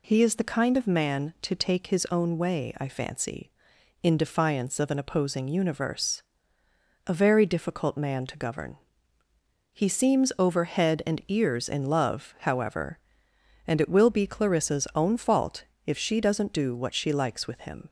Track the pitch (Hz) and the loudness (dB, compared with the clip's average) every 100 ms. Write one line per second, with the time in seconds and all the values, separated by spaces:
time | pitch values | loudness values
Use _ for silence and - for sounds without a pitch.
0 | - 214 233 - 220 - 240 254 220 170 | 4 4 4 2 -2 0 2 2 2 2
1 | 147 139 147 - - 180 - 180 - 185 | 2 0 -4 -8 -8 -4 0 -2 0 -2
2 | - 175 170 165 175 170 117 - 135 - | 0 0 0 0 -2 -2 -6 -8 -8 -6
3 | - - - - - _ _ _ _ _ | -8 -6 -8 -8 -14 _ _ _ _ _
4 | 175 156 156 - 160 139 123 - 147 143 | 2 2 2 2 0 0 -4 -4 -2 -2
5 | 139 165 143 135 131 175 185 139 135 131 | -2 -4 -2 -4 -4 -2 -2 -2 -6 -4
6 | - - _ _ _ _ _ _ _ _ | -6 -6 _ _ _ _ _ _ _ _
7 | - 165 202 214 196 170 - - 151 - | -6 2 4 6 4 2 -4 -2 -4 -2
8 | 147 131 131 147 120 123 71 139 _ _ | -4 -4 -6 -6 -6 -6 -12 -14 _ _
9 | _ _ _ _ _ _ _ - 196 - | _ _ _ _ _ _ _ -2 0 2
10 | 262 269 262 - 180 170 170 - 160 160 | 4 4 2 2 2 2 0 2 2 2
11 | - 160 - 202 190 120 - 143 135 160 | -2 -4 -2 0 2 0 -2 -4 0 2
12 | 131 - - - - 127 107 - 71 - | 0 -2 -10 -6 -2 -2 -2 -4 -6 -10
13 | _ _ _ _ _ _ - 156 151 185 | _ _ _ _ _ _ -2 0 4 6
14 | 233 214 196 - 208 170 - 143 - 151 | 6 4 -2 -2 0 2 0 -2 -2 0
15 | 170 233 - 190 - - - _ - 147 | 0 0 2 2 0 -8 -20 _ -6 -4
16 | - 220 214 208 202 - 135 120 127 - | -2 0 2 0 -2 -2 -2 -2 -4 -2
17 | 156 143 127 - - 120 - 71 - | -2 0 -2 -4 -10 -10 -12 -14 -14